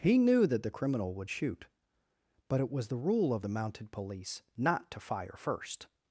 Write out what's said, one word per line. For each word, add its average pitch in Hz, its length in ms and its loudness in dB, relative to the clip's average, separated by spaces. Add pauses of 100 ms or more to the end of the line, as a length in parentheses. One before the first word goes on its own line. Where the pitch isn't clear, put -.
He 220 160 6
knew 247 300 6
that 120 160 2
the 107 80 -2
criminal 113 420 0
would 95 160 -8
shoot; - 400 -4 (800)
but 131 140 2
it 117 100 -2
was 127 160 -4
the 127 80 -2
rule 165 380 2
of 101 100 -2
the 104 80 -4
Mounted 107 420 -4
Police 98 520 -8 (120)
not 147 360 -2
to - 100 -12
fire 95 360 -6
first. - 500 -6 (240)